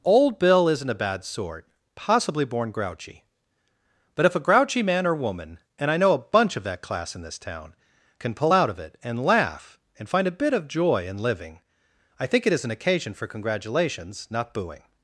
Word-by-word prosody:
Old 235 +5 +5
Bill 180 -1 +6
isn't 140 -4 0
a 120 - -2
bad 95 -3 -4
sort; - - -9 0.3
possibly 210 -9 +1
born 120 -4 -4
grouchy; 100 -4 -8 0.9
but - - +3
if 180 0 +4
a - - +1
grouchy 250 - +4
man 185 -3 +1
or 170 - +3
woman, 90 - -6 0.2
(and 145 +1 0
I 155 - +2
know 190 +1 +6
a - - -3
bunch 215 -2 +4
of - - -7
that 95 -3 -7
class 85 0 -7
in 90 - -14
this 80 -2 -11
town!) - - -13 0.5
can 125 - -4
pull 155 - +3
out 185 -2 +6
of - - -8
it, - - -14
and 120 +1 -5
laugh, - - +1 0.2
and 110 - -14
find 185 +1 +2
a 180 -1 -5
bit 295 -1 +2
of 210 -12 -1
joy 155 - 0
in 95 +1 -9
living, 85 -9 -5 0.6
I - - -3
think 245 0 +2
it 220 - +4
is 145 -7 0
an 120 - -4
occasion 145 - -1
for - - -8
congratulations, 110 - -4
not 120 +1 -5
booing." 95 -6 -9
140 Hz, 205 wpm, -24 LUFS, -, 0.9 s, Bill